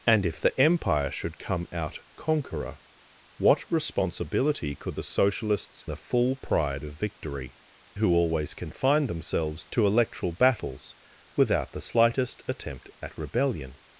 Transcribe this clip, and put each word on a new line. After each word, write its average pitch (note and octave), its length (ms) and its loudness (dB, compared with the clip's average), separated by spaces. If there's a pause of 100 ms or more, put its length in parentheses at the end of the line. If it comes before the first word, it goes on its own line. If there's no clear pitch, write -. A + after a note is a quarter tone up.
And G#2+ 180 4
if E2 160 -2
the - 180 2
Empire F#2 520 2
should - 260 -6
come F2 340 -4
out D#2+ 280 -6 (160)
conqueror, D#2+ 640 -4 (580)
what A2+ 340 4
responsibility F#2 1040 -2
could D2+ 220 -6
the - 80 -4
Socialists - 840 0
the D2+ 100 -4
full B2 400 0
pride C#2+ 460 0
of D2+ 160 -8
victory, C#2 580 -6 (380)
who G2+ 180 2
always E2 420 2
confined C3 560 0
themselves E2 580 -2
to A2 180 2
electoral G2+ 480 0
battles, E2+ 600 0 (400)
without G#2 360 2
the D#2 100 -6
slightest A#2 680 2
attempt - 420 -6 (120)
at - 160 -10
rebellion? D#2+ 600 -2 (220)